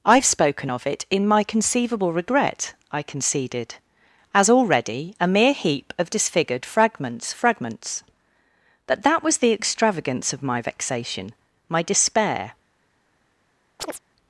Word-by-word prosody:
I've 245 +5 +7
spoken 140 -4 +2
of 125 +2 -5
it 140 - -5
in 195 +2 +1
my 210 0 +4
conceivable 225 -3 0
regret," 245 +12 -1 0.2
I 145 +1 -4
conceded, 130 -4 -3 0.6
"as 200 +2 +6
already 170 - +2
a 175 - +2
mere 215 +8 +5
heap 160 - -3
of 175 0 -2
disfigured 130 - 0
fragments 145 - -1
fragments; 240 -1 -2 0.8
but - - -1
that 320 +4 +3
was 320 -1 +2
the 240 -2 +4
extravagance 205 - 0
of 145 - -11
my 120 -3 -3
vexation, 120 -4 -6 0.3
my 165 0 0
despair. 205 +4 +1
180 Hz, 120 wpm, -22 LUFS, 135-225 Hz, 0.8 s, I've